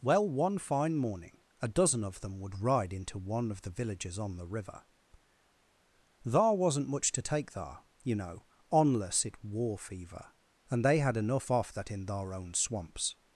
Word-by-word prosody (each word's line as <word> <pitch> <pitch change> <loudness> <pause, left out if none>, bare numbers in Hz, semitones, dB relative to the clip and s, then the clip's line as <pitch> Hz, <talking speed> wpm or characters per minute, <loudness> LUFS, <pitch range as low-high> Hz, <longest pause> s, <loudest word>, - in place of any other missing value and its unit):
Well, 195 +11 +5
one 180 +7 +1
fine 155 -1 0
morning 105 -10 -5 0.2
a - - -1
dozen 130 - +4
of 100 0 -8
them 95 -2 -9
would 100 0 -10
ride 120 -3 +2
into 95 +1 -8
one 110 +4 -3
of 95 -3 -10
the 100 - -9
villages 95 -2 -6
on 100 -4 -6
the 90 -1 -11
river. 110 +1 -9 1.4
Thar 210 - +6
wasn't 150 -8 +2
much 140 0 +3
to 125 - 0
take 150 0 -2
thar, - - -11 0.2
you 120 - 0
know, 90 -5 -8 0.3
onless 135 - +5
it - - -14
war 110 0 -3
fever, 90 -3 -13 0.4
and 120 -2 +1
they 140 +3 +7
had 130 -6 +2
enough 125 +5 0
off 120 -4 +2
that - - -8
in 95 -2 -7
thar 100 -2 -5
own 90 -2 -10
swamps. 80 -3 0
110 Hz, 180 wpm, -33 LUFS, 95-135 Hz, 1.4 s, they